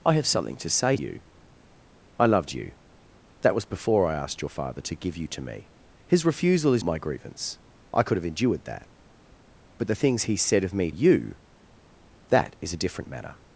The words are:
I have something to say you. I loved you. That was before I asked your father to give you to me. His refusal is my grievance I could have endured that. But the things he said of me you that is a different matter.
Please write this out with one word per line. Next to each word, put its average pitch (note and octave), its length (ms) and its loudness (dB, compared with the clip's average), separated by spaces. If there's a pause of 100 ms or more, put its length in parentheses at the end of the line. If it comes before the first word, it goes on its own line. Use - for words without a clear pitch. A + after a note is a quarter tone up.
I E3 80 6
have D#3 120 2
something B1 320 -2
to - 120 -8
say B2+ 300 2
you. G#1 220 -8 (960)
I A#2+ 80 6
loved G2 260 4
you. A1+ 200 -8 (680)
That B2 120 4
was G#2+ 100 -2
before G#2 420 0
I D#2+ 80 -2
asked C#2 280 -6
your D2 60 -8
father C2+ 340 -8
to - 140 -8
give F2 220 -6
you E2 120 -6
to - 120 -10
me. A1+ 300 -12 (360)
His E3+ 180 2
refusal E3 480 2
is A2+ 120 2
my E2 160 -2
grievance - 600 -8 (320)
I - 100 4
could A2+ 140 2
have E2+ 80 -2
endured E2+ 400 0
that. - 240 -12 (880)
But G2 100 -2
the G#2+ 60 2
things B2 300 2
he A2 120 0
said G2 280 2
of F2+ 100 -6
me F2+ 180 0
you D#2+ 460 2 (920)
that - 320 2
is E2+ 120 -6
a E2+ 60 -6
different - 320 -6
matter. - 260 -12 (200)